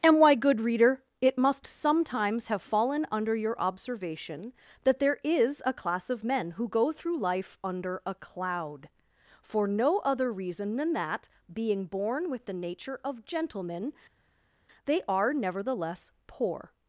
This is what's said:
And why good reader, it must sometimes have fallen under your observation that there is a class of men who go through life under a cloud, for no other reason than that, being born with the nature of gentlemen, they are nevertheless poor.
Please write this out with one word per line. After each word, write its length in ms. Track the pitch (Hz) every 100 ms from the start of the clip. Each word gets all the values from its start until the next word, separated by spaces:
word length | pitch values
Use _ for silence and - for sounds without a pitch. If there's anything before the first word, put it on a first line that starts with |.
And 160 | 320 311
why 160 | 302
good 260 | 269 277 226
reader, 420 | 226 233 240 269 _ _
it 160 | 254 254
must 300 | 254 269 -
sometimes 800 | - 294 320 311 214 208 233 -
have 140 | 202
fallen 440 | - 214 247 294 311
under 240 | 214 220
your 240 | 226 220 -
observation 960 | 185 185 - 226 180 160 - 151 220 - - -
that 160 | 262 262
there 200 | 277 285
is 380 | 294 330 240 285
a 80 | 262
class 360 | 254 175 180 -
of 140 | 240
men 280 | 220 269 170
who 160 | 165 233
go 240 | 226 269
through 280 | 302 339 339
life 400 | 185 185 185 -
under 380 | 190 185 185 185
a 100 | -
cloud, 760 | 185 - - 180 175 156 147 147 _ _ _ _ -
for 240 | - 214 202
no 320 | 202 262 392
other 320 | 277 262 254
reason 460 | 196 185 175 202 233
than 160 | 311
that, 360 | 277 156 180 - _ _
being 340 | 196 226 196
born 460 | 185 190 208 269 349
with 140 | 247
the 80 | -
nature 460 | 185 175 175 - 269
of 220 | 285 240
gentlemen, 680 | - 320 320 202 180 170 240 - - _ _ _ _ _ _ _
they 160 | - 320 -
are 240 | 190 220
nevertheless 800 | 294 190 180 208 240 165 180 - _ -
poor. 440 | - 214 160 - _